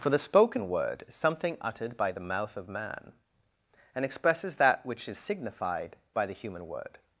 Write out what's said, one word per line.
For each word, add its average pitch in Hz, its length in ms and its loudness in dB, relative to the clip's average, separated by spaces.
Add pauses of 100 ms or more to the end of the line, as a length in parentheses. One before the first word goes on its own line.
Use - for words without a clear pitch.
For 151 80 2
the 139 80 6
spoken 226 500 4
word 73 400 -2
is - 60 -20
something 160 480 0
uttered - 340 -6
by 98 160 0
the 90 160 -8
mouth 98 300 -4
of 92 100 -10
man, 101 440 -8 (840)
and 131 100 -2
expresses 165 520 0
that 135 280 6
which 120 240 -6
is 104 120 -8
signified 95 760 -4 (200)
by 107 100 2
the 95 80 -8
human 87 340 -10
word. 76 300 -10 (240)